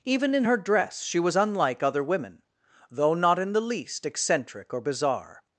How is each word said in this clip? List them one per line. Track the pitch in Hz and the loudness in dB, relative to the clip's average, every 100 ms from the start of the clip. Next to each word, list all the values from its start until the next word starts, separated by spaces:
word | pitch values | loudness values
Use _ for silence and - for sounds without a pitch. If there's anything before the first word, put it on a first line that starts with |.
Even | - 254 277 | 0 0 2
in | 277 | 2
her | 226 240 | 2 0
dress | 185 208 - - | 2 2 2 -6
she | - 170 | -2 0
was | 175 170 | 2 2
unlike | 214 196 143 123 | 0 2 0 2
other | 139 143 | 0 0
women, | 143 185 104 85 _ _ _ _ _ | 0 -2 -2 -12 _ _ _ _ _
though | 123 151 | 0 2
not | 170 175 175 | 4 2 2
in | 190 | 2
the | 214 | -2
least | 233 226 120 - 151 | -2 -6 -6 -8 -8
eccentric | - - 160 117 104 - | -6 0 0 0 -14 -8
or | 127 | -6
bizarre. | 117 123 143 117 85 - _ | -4 -2 0 -2 -6 -20 _